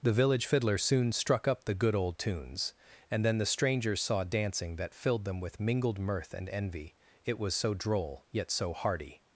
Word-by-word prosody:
The 120 Hz, -, +5 dB
village 130 Hz, +1 st, +4 dB
fiddler 115 Hz, -9 st, +3 dB
soon 125 Hz, -3 st, +4 dB
struck 125 Hz, +2 st, +2 dB
up 135 Hz, -, +1 dB
the 105 Hz, -, -1 dB
good 110 Hz, +3 st, +3 dB
old 90 Hz, -4 st, 0 dB
tunes, 85 Hz, -, -3 dB, 0.4 s
and 110 Hz, 0 st, +1 dB
then 110 Hz, 0 st, +4 dB
the 105 Hz, -, +1 dB
strangers 120 Hz, -4 st, +2 dB
saw 105 Hz, -5 st, +1 dB
dancing 90 Hz, -4 st, -2 dB
that -, -, -6 dB
filled 115 Hz, -5 st, 0 dB
them 95 Hz, -2 st, -4 dB
with 90 Hz, +3 st, -8 dB
mingled 115 Hz, -1 st, +1 dB
mirth 95 Hz, -4 st, -3 dB
and 95 Hz, 0 st, -7 dB
envy; 95 Hz, -6 st, -6 dB, 0.3 s
it 120 Hz, -2 st, -2 dB
was 100 Hz, -4 st, -1 dB
so 105 Hz, +1 st, +1 dB
droll, 95 Hz, -7 st, -2 dB
yet -, -, -3 dB
so -, -, 0 dB
hearty. -, -, -3 dB
105 Hz, 200 wpm, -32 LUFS, 95-115 Hz, 0.4 s, The